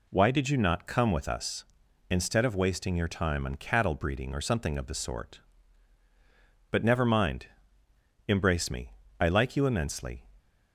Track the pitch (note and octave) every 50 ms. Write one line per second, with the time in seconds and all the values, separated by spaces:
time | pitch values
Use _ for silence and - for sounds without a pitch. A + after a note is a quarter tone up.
0 | _ _ - F2 G2 A2+ C3 D3+ C3+ C3 D3 C3 G#2+ F2 D#2+ - - - - B2
1 | A#2+ A2+ F2+ C#2+ - C2+ A#1+ A#1 - - - - - _ _ _ _ _ _ _
2 | _ _ F2+ F#2 F2+ - - A2+ A#2 C3 G2+ F#2 F#2 F#2+ F2+ - - F#2 F2+ F2
3 | E2+ E2 - - E2+ D#2+ D2 C#2+ C2+ C2+ C2+ - - - - A#2 A2 F2+ D2+ C#2+
4 | - D2 C2+ C2 C2 C2 C2+ D2 - - B2 - - E2+ D2 C#2 C2+ - - -
5 | - - B1 A1+ - - - - _ _ _ _ _ _ _ _ _ _ _ _
6 | _ _ _ _ _ _ _ _ _ _ _ _ _ _ - G#2 - A2+ B2 B2+
7 | B2+ A#2 A2+ A2 G2+ D#2 B1+ B1 - - - _ _ _ _ _ _ _ _ _
8 | _ _ _ _ _ - G#2 F#2+ F#2 F#2+ F2 E2+ - - B1+ B1 B1+ - - -
9 | - - - - F2 E2 F2 G#2 B2 - - D3 C#3 C3+ B2 F2+ D2 D2 - -
10 | - B1 A#1 A1+ - - - - _ _ _ _ _ _